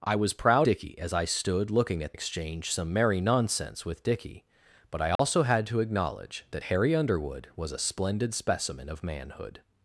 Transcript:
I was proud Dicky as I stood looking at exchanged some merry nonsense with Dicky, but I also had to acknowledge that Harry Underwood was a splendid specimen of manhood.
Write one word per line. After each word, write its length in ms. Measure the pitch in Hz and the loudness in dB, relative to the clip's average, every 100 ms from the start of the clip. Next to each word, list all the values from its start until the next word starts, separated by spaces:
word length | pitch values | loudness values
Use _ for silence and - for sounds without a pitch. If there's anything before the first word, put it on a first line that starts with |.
I 120 | - | 2
was 180 | 107 104 | 2 2
proud 340 | - 120 127 | 4 6 6
Dicky 360 | 151 98 - - | 6 4 -2 -8
as 160 | 85 | -2
I 100 | 87 | 0
stood 460 | 85 - - 92 104 | 0 -2 0 0 2
looking 340 | 107 120 85 | 2 2 -2
at 100 | 76 | -4
exchanged 600 | - - - 78 82 - | -8 -8 -6 -6 -6 -4
some 220 | - 82 | -4 0
merry 260 | 98 113 95 | 2 2 4
nonsense 640 | 98 123 113 - 60 - | 4 4 2 -2 -6 -8
with 200 | 85 - | -8 -4
Dicky, 420 | - 117 - - _ _ _ - _ | -2 -2 -4 -16 _ _ _ -20 _
but 100 | 80 | -2
I 80 | 80 | 0
also 320 | 90 139 175 | 2 2 2
had 240 | 131 117 107 | 4 2 2
to 140 | 113 | -2
acknowledge 640 | 113 101 85 50 50 - - | 0 0 0 -4 -12 -14 -8
that 140 | 73 | -8
Harry 300 | - 92 123 | 0 2 4
Underwood 540 | 160 143 87 73 65 - | 4 2 0 0 -8 -12
was 160 | - 78 | -8 -6
a 80 | 67 | -4
splendid 560 | - - 95 104 120 | -6 -2 0 0 -2
specimen 540 | - - 85 - 80 73 | -2 0 0 -2 -8 -8
of 160 | 78 | -6
manhood. 560 | 85 73 67 - 52 - _ _ | -6 -6 -10 -12 -12 -12 _ _